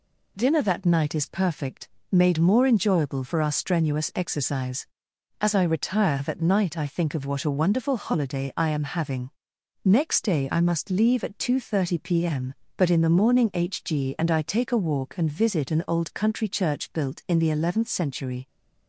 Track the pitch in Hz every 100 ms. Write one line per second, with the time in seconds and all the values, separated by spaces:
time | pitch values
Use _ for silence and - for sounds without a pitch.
0 | _ _ _ 190 247 311 208 170 175 170
1 | 151 151 - - 190 - 135 - - -
2 | _ 180 180 160 170 220 262 226 208 180
3 | 147 139 131 165 151 - - 170 160 147
4 | - - 175 151 - 139 127 127 - _
5 | _ _ _ _ 208 202 175 160 - 202
6 | 190 139 139 - 165 196 196 165 147 -
7 | 160 156 139 139 156 139 165 233 285 247
8 | - 175 139 135 135 - 160 151 143 180
9 | 147 127 127 _ _ _ _ _ 185 220
10 | 320 - - 156 135 170 175 170 - 185
11 | 226 247 180 - - 254 - 202 180 170
12 | - 170 170 139 127 - - - 175 170
13 | 165 170 220 247 226 175 175 - - 147
14 | 131 - - 160 156 214 247 233 170 143
15 | 131 - 156 151 226 165 135 156 - 170
16 | 165 - 214 214 208 - 170 147 - -
17 | 139 - - 170 160 151 165 214 226 -
18 | 147 - 131 127 131 _ _ _